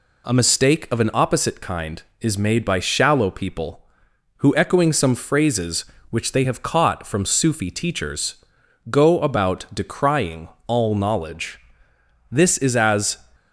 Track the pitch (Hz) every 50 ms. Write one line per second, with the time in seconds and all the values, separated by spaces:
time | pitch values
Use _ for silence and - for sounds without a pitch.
0 | _ _ _ _ _ - 123 127 120 - - - 131 135 156 165 - - 120 117
1 | 113 110 - 120 156 - - 156 - 120 - - - - 92 85 80 78 80 -
2 | - _ _ _ - 113 101 98 101 107 113 117 107 101 95 92 - - - -
3 | 131 143 151 135 107 92 - - 98 90 - - 80 73 71 - _ _ _ _
4 | _ _ _ _ _ _ _ _ - 143 - 147 175 - - 180 175 160 147 -
5 | - 131 123 - - - 147 147 156 151 123 101 85 85 82 - - - - -
6 | - - - 117 - - - 131 131 131 120 - - - - 165 165 120 85 -
7 | - - - 101 98 - - - - 160 147 - 95 87 - - - 175 - -
8 | - 73 73 - - - - _ _ _ _ _ _ _ _ _ _ 117 117 139
9 | 147 160 175 - 147 143 120 107 98 92 92 - - - - - 98 - - -
10 | - 139 147 143 107 85 80 80 82 - - _ _ - 117 120 113 110 107 104
11 | 101 101 110 98 80 78 78 82 - - - - - - _ _ _ _ _ _
12 | _ _ _ _ _ _ 117 135 180 185 - - 135 131 120 120 110 110 107 104
13 | 104 - - - - _ _ _ _ _